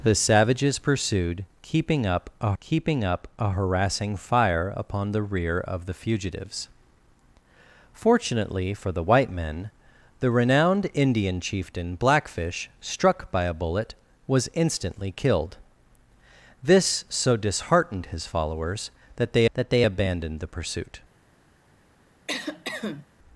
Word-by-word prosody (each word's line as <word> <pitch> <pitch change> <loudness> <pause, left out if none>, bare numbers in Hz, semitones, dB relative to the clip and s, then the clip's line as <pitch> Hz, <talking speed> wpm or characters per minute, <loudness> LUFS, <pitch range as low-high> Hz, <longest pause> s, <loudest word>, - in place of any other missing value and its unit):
The 110 -2 +5
savages 125 +7 +5
pursued, 100 -9 0 0.2
keeping 160 -6 0
up 90 -1 -2
a 105 - +1
keeping 160 -7 -1
up 90 -1 -3
a 105 - 0
harassing 100 +1 -1
fire 100 -3 +2
upon 100 0 -4
the 110 0 0
rear 90 -4 -2
of 90 -2 -7
the 90 - -6
fugitives. 95 +1 -5 1.2
Fortunately 105 - +1
for 100 -2 -5
the 85 - -4
white 130 +3 +5
men, 85 +3 -7 0.5
the 125 -2 +3
renowned 155 +11 +4
Indian 110 -10 +2
chieftain 90 -1 -6
Blackfish, 120 - +1
struck 185 0 +1
by 90 -1 0
a 85 -1 -2
bullet, 85 +7 -4 0.3
was 130 -2 +2
instantly 115 - -1
killed. - - 0 1.1
This 185 +4 +6
so 125 -2 +3
disheartened 105 - +1
his 85 0 -8
followers, 80 +5 -4 0.3
that 120 -2 -1
they 115 -1 +6
that 125 - -2
they 120 -1 +5
abandoned 90 -7 0
the - - -8
pursuit. - - -8
100 Hz, 120 wpm, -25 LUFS, 90-125 Hz, 1.2 s, This